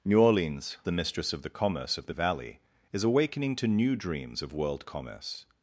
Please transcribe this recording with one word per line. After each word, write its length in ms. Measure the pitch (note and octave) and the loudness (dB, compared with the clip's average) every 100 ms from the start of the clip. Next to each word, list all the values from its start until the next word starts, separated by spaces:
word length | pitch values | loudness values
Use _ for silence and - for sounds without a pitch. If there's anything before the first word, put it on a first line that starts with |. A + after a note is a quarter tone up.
New 160 | G2+ G#2+ | 6 8
Orleans, 580 | A#2 G#2 E2 C#2 - - | 8 6 2 -4 -8 -8
the 80 | - | -2
mistress 420 | F2 E2 - F2+ | -2 -2 -4 -4
of 100 | D#2 | -6
the 60 | - | -8
commerce 480 | - G#2 D2+ B1+ - | -2 -2 -2 -4 -6
of 100 | - | -6
the 80 | |
Valley, 480 | E2 F2 D#2 A#1 - _ _ _ | -2 0 -2 -8 -16 _ _ _
is 120 | G2+ | 0
awakening 520 | A2+ C3 D3+ D3 C#3 B2+ | 2 4 2 -2 -4 0
to 100 | A2+ | 2
new 280 | G#2+ B2+ B2 | 4 2 0
dreams 460 | F#2 D2+ B1 A#1 | -4 -6 -6 -10
of 100 | D2+ | -8
world 340 | D2+ D2 C#2+ - | -2 -2 -2 -8
commerce. 600 | D2 B1 G1+ - - - _ | -10 -10 -12 -14 -14 -18 _